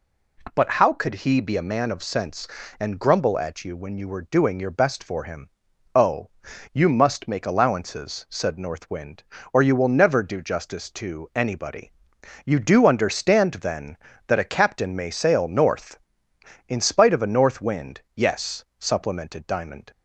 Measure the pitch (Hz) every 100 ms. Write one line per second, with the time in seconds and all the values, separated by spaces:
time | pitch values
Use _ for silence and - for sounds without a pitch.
0 | _ _ _ _ - - - - 208 294
1 | 147 98 135 135 104 98 87 110 120 92
2 | - 120 87 - - - - - 107 95
3 | 135 180 127 95 80 - 87 87 98 98
4 | 98 95 85 165 135 92 95 90 135 -
5 | - 85 73 80 69 _ _ _ _ 131
6 | 113 71 - _ - - - 127 175 120
7 | 139 - - 98 98 95 127 92 85 -
8 | 71 - - - 98 82 90 82 - 101
9 | 73 80 _ - - 131 135 131 127 131
10 | 196 135 92 98 85 87 - 92 - -
11 | 101 80 80 120 120 92 76 - - _
12 | _ _ - - - 143 104 214 214 120
13 | 214 - - 214 190 95 87 80 71 78
14 | - - - 110 95 - 202 - 92 92
15 | 87 - 160 139 85 101 139 60 - -
16 | _ _ _ _ - - _ 123 - -
17 | 233 156 107 117 131 - 104 95 67 -
18 | _ - 110 - - - _ _ - 104
19 | 110 90 80 82 - 95 82 69 - _